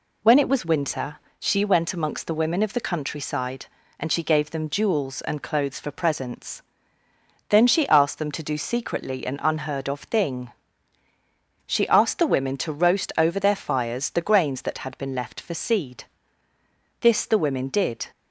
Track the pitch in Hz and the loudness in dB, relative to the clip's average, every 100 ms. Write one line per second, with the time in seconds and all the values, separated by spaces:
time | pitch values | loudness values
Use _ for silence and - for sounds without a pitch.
0 | _ _ 214 262 - 254 165 156 139 135 | _ _ 6 6 4 0 2 0 0 -4
1 | 131 156 _ _ - 196 202 180 165 175 | -6 -10 _ _ -2 -2 2 2 2 -2
2 | 151 - - 156 160 175 214 240 - 160 | -4 -4 -6 -2 0 0 0 -2 -2 -4
3 | 139 151 - 139 127 131 - _ _ - | -4 -8 -4 -4 -4 -8 -14 _ _ -10
4 | 160 - 160 151 151 160 156 - 214 151 | -4 -4 2 2 2 -4 -4 0 0 0
5 | 135 - - 151 - 151 139 - 151 - | -2 -6 -6 -6 -2 -2 -2 -4 -10 -2
6 | 170 151 127 117 - - _ _ _ _ | -2 0 -6 -8 -12 -16 _ _ _ _
7 | _ _ _ _ _ 208 240 - 294 147 | _ _ _ _ _ 4 6 2 4 4
8 | 143 - 151 - 147 151 - 240 233 131 | 4 0 -4 -4 -4 -6 -2 -4 -2 -6
9 | 135 131 127 139 156 156 147 139 135 143 | -4 -4 -4 -2 -2 -2 -2 -4 -2 -6
10 | - 226 160 127 123 _ _ _ _ _ | 0 0 0 -2 -10 _ _ _ _ _
11 | _ _ _ _ _ _ - - 202 190 | _ _ _ _ _ _ -8 -4 4 4
12 | 226 - 302 156 135 139 - 147 175 190 | 4 0 2 2 0 -4 -4 2 2 2
13 | - - 160 185 202 202 - 131 117 123 | -2 0 2 2 0 0 -2 -2 0 -4
14 | - 170 165 208 151 131 - - 135 - | -2 -4 2 2 2 -2 -6 -6 -10 -6
15 | 139 131 120 - - 170 - 220 131 123 | -4 -4 -6 -12 -8 -8 0 -2 -2 -12
16 | - _ _ _ _ _ _ _ _ _ | -20 _ _ _ _ _ _ _ _ _
17 | 233 220 - 214 151 131 131 202 165 113 | 4 4 0 2 2 0 -2 0 0 -2
18 | - _ _ | -12 _ _